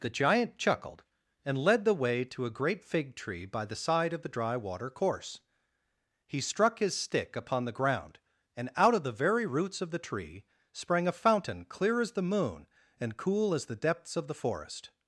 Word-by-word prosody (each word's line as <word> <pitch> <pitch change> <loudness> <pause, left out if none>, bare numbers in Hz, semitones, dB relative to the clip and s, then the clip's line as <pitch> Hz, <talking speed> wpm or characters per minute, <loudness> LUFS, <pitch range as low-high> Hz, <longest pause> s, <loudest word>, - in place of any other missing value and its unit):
The 120 - -3
giant 200 - +3
chuckled, - - 0 0.4
and 135 -1 -1
led 220 +4 +6
the 220 - +7
way 125 -7 +1
to 130 0 -6
a 115 -2 -7
great 150 +10 0
fig 145 -7 -2
tree 95 -5 -8
by 110 +3 -5
the 110 +2 -9
side 165 +6 +1
of 165 -1 -6
the 170 - -8
dry 115 0 -2
water 95 -7 -5
course. - - -2 0.8
He 145 - -5
struck 225 - +3
his 200 -6 +1
stick - - -1
upon 125 +1 -2
the 120 - -5
ground, 135 +1 -1 0.3
and 120 +1 -6
out 225 +5 +8
of 210 - +1
the 130 -2 -3
very 220 - +2
roots 190 +4 -2
of 185 -3 -4
the 170 -1 -5
tree 95 - -8 0.3
sprang 175 0 +1
a - - +1
fountain 175 - +2
clear 220 - +1
as 235 -1 -1
the 200 -4 -1
moon 175 - -1 0.3
and 115 -3 -5
cool 200 0 +1
as 150 - -1
the 115 - -8
depths 165 +7 -1
of 165 -1 -3
the 155 0 -7
forest. 120 -5 -5
150 Hz, 205 wpm, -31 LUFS, 120-190 Hz, 0.8 s, out